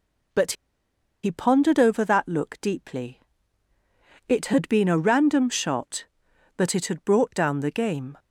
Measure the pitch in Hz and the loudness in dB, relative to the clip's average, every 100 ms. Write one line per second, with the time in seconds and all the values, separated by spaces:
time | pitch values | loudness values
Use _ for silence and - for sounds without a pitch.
0 | _ _ _ - - - _ _ _ _ | _ _ _ -2 -2 -6 _ _ _ _
1 | _ _ 202 - 247 269 294 294 233 220 | _ _ -8 -2 2 4 4 4 2 2
2 | 220 196 - 165 - - 202 180 - 135 | 0 0 0 -6 -6 -6 -6 -6 -8 -10
3 | 123 127 _ _ _ _ _ _ _ _ | -10 -16 _ _ _ _ _ _ _ _
4 | _ _ - 233 - 269 - 214 190 165 | _ _ -2 -2 2 0 2 2 2 2
5 | 175 247 302 285 254 - - 127 - - | 2 2 4 2 0 -2 -2 -4 -4 -14
6 | - _ _ _ _ - 180 190 - 180 | -14 _ _ _ _ -4 -2 -2 -4 -6
7 | - 208 262 - 156 143 143 - 226 147 | 0 2 2 0 -2 0 -4 -4 -4 -4
8 | 131 143 _ | -10 -16 _